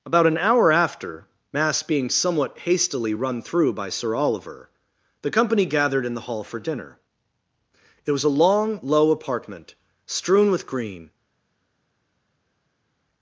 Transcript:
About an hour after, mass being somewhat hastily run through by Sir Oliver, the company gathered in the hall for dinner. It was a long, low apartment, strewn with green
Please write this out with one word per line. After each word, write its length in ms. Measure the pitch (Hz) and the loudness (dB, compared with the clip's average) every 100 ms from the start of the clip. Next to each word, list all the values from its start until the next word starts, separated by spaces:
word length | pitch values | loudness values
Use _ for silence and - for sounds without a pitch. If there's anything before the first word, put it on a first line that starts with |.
About 220 | - 170 | 2 4
an 120 | 165 156 | 4 2
hour 340 | 190 247 180 | 2 4 4
after, 560 | 160 170 - 90 80 - _ _ | 4 2 -2 -10 -12 -16 _ _
mass 300 | 143 156 143 | -2 0 -2
being 260 | - 147 123 | -2 -2 0
somewhat 480 | - 180 165 131 - | -2 0 -2 -2 -6
hastily 540 | - 180 - 135 113 | -2 0 0 -2 -2
run 300 | 107 131 123 | -2 -4 -6
through 320 | - 170 143 | -2 2 2
by 160 | 107 98 | 0 -6
Sir 260 | - 113 113 | -6 -4 0
Oliver, 540 | 143 104 85 65 - _ _ _ _ _ | 0 -2 -6 -18 -20 _ _ _ _ _
the 80 | 147 | -2
company 360 | 214 226 214 175 | 0 2 2 2
gathered 400 | 147 143 135 120 | 0 2 0 -2
in 80 | |
the 80 | 120 | -6
hall 200 | 117 110 | -6 -8
for 160 | 101 113 | -6 -8
dinner. 400 | 131 135 73 - _ _ _ _ _ _ _ _ _ _ - | -6 -6 -10 -20 _ _ _ _ _ _ _ _ _ _ -2
It 60 | |
was 120 | 139 | 0
a 60 | 147 | 2
long, 500 | 139 175 208 220 208 | 4 4 4 0 -4
low 300 | 131 151 156 | 0 2 4
apartment, 640 | 151 - 120 - 90 80 - _ _ - | 2 -2 -6 -6 -16 -16 -20 _ _ -10
strewn 440 | - - 196 208 | -8 2 4 4
with 160 | 180 - | 0 -2
green 440 | 131 110 92 80 _ _ _ _ _ _ _ _ _ _ _ _ _ _ _ _ _ _ _ _ _ | -6 -6 -10 -18 _ _ _ _ _ _ _ _ _ _ _ _ _ _ _ _ _ _ _ _ _